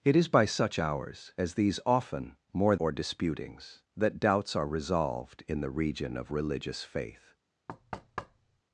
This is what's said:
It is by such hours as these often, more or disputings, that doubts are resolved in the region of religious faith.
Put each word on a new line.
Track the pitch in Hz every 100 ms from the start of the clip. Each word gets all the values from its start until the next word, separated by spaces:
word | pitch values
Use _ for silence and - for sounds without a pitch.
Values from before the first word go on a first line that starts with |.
It | 143
is | 147 170
by | 131
such | 107 - 110 -
hours | 80 73 - 69 - -
as | 87
these | - 101 -
often, | - 123 - 71 64 - _
more | 90 104 95
or | 80
disputings, | 76 80 - 87 73 - - - - _ -
that | 107 -
doubts | 107 98 -
are | - 73
resolved | 80 76 87 73 60 62 - -
in | 76
the | 69
region | 67 78 71 67 62
of | 62
religious | 76 76 67 65 62
faith. | - - 57 - _ _ _ _ - - _ - _ - - _ _ _ _